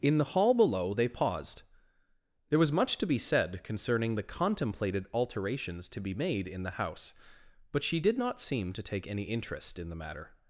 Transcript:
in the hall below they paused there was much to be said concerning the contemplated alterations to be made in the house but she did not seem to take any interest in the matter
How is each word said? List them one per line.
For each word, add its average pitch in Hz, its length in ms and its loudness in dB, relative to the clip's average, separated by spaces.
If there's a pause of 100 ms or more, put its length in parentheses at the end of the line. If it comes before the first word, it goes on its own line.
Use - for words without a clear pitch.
in 147 160 4
the 151 60 4
hall 208 300 4
below 101 400 4
they 117 140 4
paused 92 560 -2 (880)
there 156 100 4
was 160 120 6
much 190 260 2
to - 80 0
be 156 120 2
said 92 460 0
concerning 113 520 0
the 104 80 -2
contemplated 107 880 -2
alterations 104 760 -2
to - 120 -8
be 98 120 -4
made 110 360 -2
in 92 140 -6
the 90 100 -4
house - 420 -6 (560)
but 143 140 -2
she 165 160 0
did 226 180 4
not 247 220 -2
seem 98 320 -2
to 104 100 -8
take 98 240 -4
any 101 180 -4
interest 95 540 -6
in 82 100 -6
the 85 60 -8
matter 78 400 -10 (140)